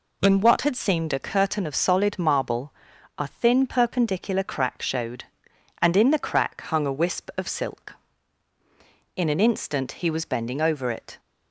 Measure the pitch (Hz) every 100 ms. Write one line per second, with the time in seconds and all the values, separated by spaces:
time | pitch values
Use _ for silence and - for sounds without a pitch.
0 | _ _ 196 190 220 - 294 262 - 170
1 | 160 135 - 202 196 - 170 - - 185
2 | 202 - 160 143 127 120 143 _ - -
3 | - - 143 _ 233 254 262 - 240 -
4 | 233 185 - 185 190 - 127 _ - 127
5 | 117 123 - _ _ _ _ _ 185 175
6 | 247 302 - 143 120 - - 156 143 135
7 | 175 - - - 190 - 120 - - -
8 | _ _ _ _ _ _ _ _ - _
9 | _ - 160 151 233 - - 143 127 -
10 | 170 156 - 123 117 135 160 147 127 113
11 | - - _ _ _